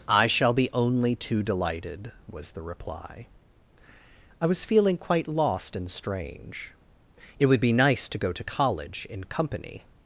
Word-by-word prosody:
"I 105 Hz, +2 st, +6 dB
shall 120 Hz, +1 st, +4 dB
be 130 Hz, 0 st, +2 dB
only 120 Hz, 0 st, +1 dB
too 110 Hz, -1 st, -1 dB
delighted," 90 Hz, -6 st, -5 dB, 0.2 s
was -, -, -10 dB
the -, -, -12 dB
reply. 85 Hz, +1 st, -13 dB, 1.1 s
"I 165 Hz, -, +2 dB
was 180 Hz, 0 st, +1 dB
feeling 205 Hz, -5 st, +4 dB
quite 165 Hz, -2 st, -1 dB
lost 155 Hz, -, -1 dB
and 90 Hz, -2 st, -7 dB
strange. 95 Hz, 0 st, -7 dB, 0.6 s
It 140 Hz, -, +4 dB
would 135 Hz, -1 st, +5 dB
be 120 Hz, -2 st, +3 dB
nice 130 Hz, +1 st, +4 dB
to -, -, -4 dB
go -, -, -3 dB
to -, -, -5 dB
college -, -, -3 dB
in 95 Hz, -1 st, -11 dB
company. 160 Hz, +5 st, -6 dB
120 Hz, 155 wpm, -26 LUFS, 100-150 Hz, 1.1 s, I